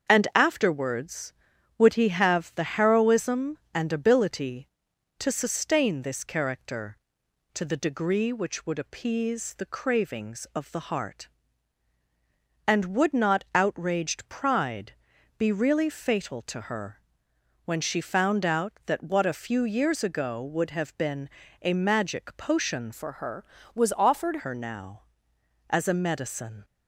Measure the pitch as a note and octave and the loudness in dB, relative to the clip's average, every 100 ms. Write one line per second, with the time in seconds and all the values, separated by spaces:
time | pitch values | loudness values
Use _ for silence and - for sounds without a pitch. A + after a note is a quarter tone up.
0 | - G#3+ G#3 - D#4 - F#3+ C#3+ C3 A#2+ | 6 4 6 4 4 4 0 2 -2 -2
1 | D#3+ - - _ _ _ _ _ A3+ A3+ | -6 -12 -14 _ _ _ _ _ 6 6
2 | A3+ F3 F#3+ F3 - - D#3 - G#3+ A3+ | 0 4 4 4 0 -6 -4 2 6 6
3 | A3 A3+ - B3 C4+ D4+ _ E3 D#3+ D#3 | 6 4 2 -2 -4 -8 _ -4 -2 2
4 | F3 B3+ F#3+ - C3 B2 - _ _ _ | 6 6 4 -2 -6 -8 -16 _ _ _
5 | _ _ C4+ - A#3+ - - D#4 B3+ D3 | _ _ -4 -2 -4 -4 0 2 2 0
6 | C3+ C3 - E3 C3+ B2+ - A#2+ G#2+ G#2+ | -6 -8 -4 -2 -2 -4 -8 -8 -8 -14
7 | _ _ _ _ _ - D#3 D#3+ D#3 C3+ | _ _ _ _ _ -10 -4 -2 -2 -2
8 | E3+ G3 A3+ A#3+ F3 - - D#3 - - | 0 0 0 -2 -6 -6 -6 -6 -8 -6
9 | A#3+ A3+ A3+ A#3 - - - - C4+ A#3+ | -4 -2 -2 -4 -8 -10 -10 -6 0 0
10 | F#3+ A#2 G#2+ A2+ - D#3 - E3+ - D3+ | 0 -6 -10 -12 -8 -8 -6 -10 -4 -4
11 | A2 - - _ _ _ _ _ _ _ | -6 -10 -20 _ _ _ _ _ _ _
12 | _ _ _ _ _ _ - G#3+ F#3 G3+ | _ _ _ _ _ _ 2 2 2 2
13 | D#4+ B3+ G#3 G3 - F3+ G3+ - F3+ F3 | 2 4 4 2 2 2 2 0 -2 -2
14 | D#3+ - - - C4+ A#3+ C3+ G#2+ G2+ _ | -2 -8 -10 -4 0 2 0 -4 -10 _
15 | _ _ _ _ G#3+ G3+ B3+ D4+ D#4 - | _ _ _ _ 0 2 2 2 0 -2
16 | - G#3 - B2 - B2 G2+ A2+ G2+ - | -2 -2 -2 -10 -10 -12 -8 -8 -8 -12
17 | _ _ _ _ _ _ - E3 - F3 | _ _ _ _ _ _ -4 -4 -2 -4
18 | - F#3+ F#3+ G#3 F3+ D#3+ G3 _ - D#3+ | 0 2 2 2 0 0 -2 _ -4 -4
19 | D#3 F#3+ F#3+ D3+ - B3 A#3+ G#3+ D4 D#4+ | 0 2 2 -2 -4 -2 0 0 -2 -2
20 | G3+ D#3 C3 A#2 C3+ D#3 E3 D#3+ D3+ - | -4 -4 -4 -6 -6 -4 -2 -4 -6 -4
21 | D3+ C#3 C#3 - - _ F3 F3+ F#3+ G#3+ | -4 -4 -10 -14 -20 _ -2 0 2 2
22 | F#3+ - - - - D#4+ - C3 A2+ - | 0 -6 -10 -12 -2 0 0 -4 -8 -8
23 | D3+ C3+ B2+ A#2+ _ - - - A3+ - | -10 -8 -8 -8 _ -20 -14 0 0 4
24 | G#3 C#4+ E4+ D#4 C3 B2 A#2 G#2+ F#2+ G2+ | 2 2 -2 -4 -6 -6 -6 -8 -12 -16
25 | _ _ _ _ _ _ _ E3+ F#3+ F3+ | _ _ _ _ _ _ _ 0 2 0
26 | F3 D3+ B2+ - A2+ A2 - _ | 0 -2 -6 -8 -12 -14 -18 _